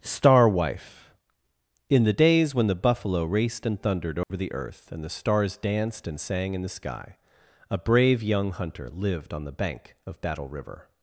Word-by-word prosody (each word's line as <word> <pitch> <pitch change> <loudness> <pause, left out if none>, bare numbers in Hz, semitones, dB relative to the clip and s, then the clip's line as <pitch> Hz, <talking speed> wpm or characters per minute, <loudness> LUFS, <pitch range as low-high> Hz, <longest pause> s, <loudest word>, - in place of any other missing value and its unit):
STAR 130 -5 +7
WIFE 85 - -4 0.7
In 125 -4 +5
the 105 - +4
days 160 +3 +5
when 120 -3 +3
the 95 - +1
buffalo 95 -4 0
raced 110 +8 -1
and 105 -4 -3
thundered 90 -6 -2
over 90 +2 -4
the 95 -1 -6
earth - - -10
and 80 -1 -9
the 80 - -8
stars 105 0 -1
danced 110 +1 -3
and 75 -3 -7
sang 95 0 -3
in 90 - -5
the 95 - -6
sky, - - -10 0.5
a 100 - -2
brave 120 +4 +4
young 100 -2 -1
hunter 80 -8 -8
lived 90 0 -5
on 75 - -6
the 70 - -10
bank 65 - -7
of - - -12
Battle 70 - -5
River. 70 0 -13
100 Hz, 185 wpm, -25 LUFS, 85-115 Hz, 0.7 s, STAR